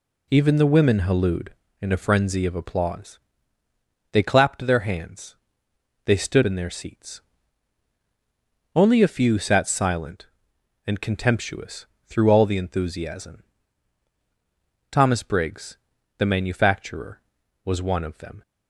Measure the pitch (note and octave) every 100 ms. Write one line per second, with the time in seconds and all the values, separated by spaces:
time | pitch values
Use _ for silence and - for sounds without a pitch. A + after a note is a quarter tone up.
0 | _ _ _ C3+ D3 D3+ D3 D#3 D3 G#2+
1 | F2+ F#2 F#2 E2 - _ _ _ G2 F#2
2 | - G#2 G2 F#2+ F#2 F2 - F#2+ F2 E2
3 | - - _ _ _ _ _ _ _ _
4 | _ A2 - C3 C#3 - B2+ B2 G2+ F2
5 | D#2+ - - _ _ _ _ _ _ _
6 | - G2+ - C#3 A2 F#2 F2 - - _
7 | - - _ _ _ _ _ _ _ _
8 | _ _ _ _ _ _ _ D#3 G#3 A#3+
9 | G3 - B2 G#2+ - G2 - - F#2+ F2
10 | D2+ F#2 - _ _ _ _ _ - G2+
11 | - G#2+ A#2+ A#2 - - - - _ _
12 | _ - A2 G#2+ G#2 G2 F2+ F#2+ F2+ F2
13 | D#2+ F2 F2 F2 _ _ _ _ _ _
14 | _ _ _ _ _ _ _ _ _ C#3+
15 | C3+ A#2+ - F#2+ D#2+ - - - _ _
16 | _ _ G2+ F#2+ F#2 F2 G#2 G2 - E2
17 | G#2 G#2+ _ _ _ _ - F2+ F#2 F2+
18 | D#2+ - D#2+ F#2+ _ _